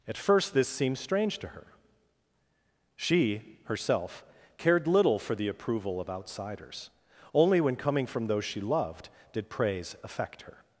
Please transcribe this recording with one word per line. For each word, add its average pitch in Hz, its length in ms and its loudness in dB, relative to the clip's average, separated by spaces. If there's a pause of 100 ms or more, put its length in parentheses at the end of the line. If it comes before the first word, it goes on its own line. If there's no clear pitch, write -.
At - 100 -8
first 196 360 2
this 131 160 4
seemed 135 280 -2
strange 202 420 -2
to 90 100 -10
her. - 180 -18 (1300)
She, 117 680 0
herself, 104 580 -2 (340)
cared 170 300 4
little 170 320 4
for - 160 -2
the 104 120 -2
approval 98 520 -4
of 87 100 -6
outsiders; 95 800 -10 (440)
only 175 280 6
when 135 140 2
coming 139 300 0
from 113 220 -4
those 104 180 0
she - 160 -6
loved 107 480 -4 (240)
did 107 160 -6
praise 98 540 -2
affect - 400 -8
her. - 200 -20 (160)